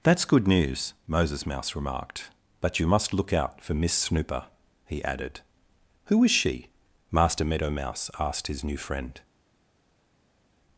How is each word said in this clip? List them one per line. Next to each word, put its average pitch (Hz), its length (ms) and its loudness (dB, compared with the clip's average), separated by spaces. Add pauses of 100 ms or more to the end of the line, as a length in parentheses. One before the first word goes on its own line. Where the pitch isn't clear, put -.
"That's 170 220 4
good 120 220 4
news," 82 460 2 (140)
Moses 78 380 0
Mouse 67 300 -6
remarked. 67 560 -8 (300)
"But - 180 -2
you 82 80 2
must 101 260 2
look 95 200 -2
out 76 280 -2
for - 140 -4
Miss 82 180 0
Snooper," 73 540 -2 (380)
he - 180 -8
added. 65 380 -8 (640)
"Who 220 180 4
is 247 80 6
she?" - 380 -2 (420)
Master 82 320 2
Meadow 78 260 0
Mouse 71 400 -6 (100)
asked 76 280 -4
his 71 160 -6
new 71 140 -4
friend. 67 420 -8 (1600)